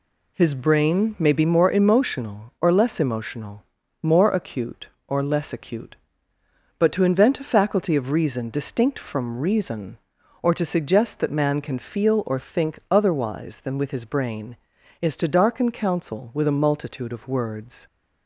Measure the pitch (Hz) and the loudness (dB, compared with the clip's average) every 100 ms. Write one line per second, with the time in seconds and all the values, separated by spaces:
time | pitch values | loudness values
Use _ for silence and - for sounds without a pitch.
0 | _ _ _ - 170 135 151 151 151 180 | _ _ _ 0 2 2 2 4 4 2
1 | 220 214 156 143 156 170 180 202 202 233 | 0 2 2 4 4 4 4 4 4 4
2 | 262 - 110 101 110 _ 175 185 233 - | 2 -4 -6 -10 -16 _ 2 4 2 0
3 | 135 113 110 120 104 104 _ _ _ _ | -2 -2 -6 -10 -12 -14 _ _ _ _
4 | 160 165 208 - - - 117 - - _ | 2 4 4 2 -4 -8 -8 -10 -20 _
5 | _ 139 139 147 147 120 - 113 - - | _ -4 0 -2 -4 -12 -10 -12 -12 -20
6 | _ _ _ _ _ _ _ _ 160 185 | _ _ _ _ _ _ _ _ 0 2
7 | 180 180 220 277 269 214 208 190 - 147 | 2 4 4 2 0 2 2 -2 0 -2
8 | 127 156 156 123 117 131 - - 254 - | 0 0 0 -2 -4 -6 -4 0 0 -2
9 | - 139 120 117 160 220 - 110 98 113 | -6 -4 -4 -4 0 -2 -2 -6 -8 -14
10 | _ _ _ _ 170 170 165 170 143 190 | _ _ _ _ 0 0 0 -2 2 2
11 | 233 - 156 151 143 143 143 131 - 202 | 2 -4 -4 0 0 0 -4 -8 -6 0
12 | 208 214 - 131 - - 160 - _ 202 | 2 2 0 -4 -2 -2 -2 -4 _ 2
13 | 202 151 113 95 117 - 135 139 139 131 | 4 0 -2 -6 -12 -10 -6 -4 -4 -4
14 | 113 139 123 110 110 120 _ _ _ _ | -4 -2 -2 -6 -10 -16 _ _ _ _
15 | 165 - 165 175 214 - 240 - 202 180 | -4 -2 0 4 2 2 -4 -2 -2 -2
16 | - 110 117 139 147 143 151 147 120 - | -4 -10 -8 -2 0 2 2 0 -6 -8
17 | 120 117 - 131 113 107 113 - - _ | -8 -8 -4 -4 -4 -8 -12 -18 -20 _
18 | _ _ | _ _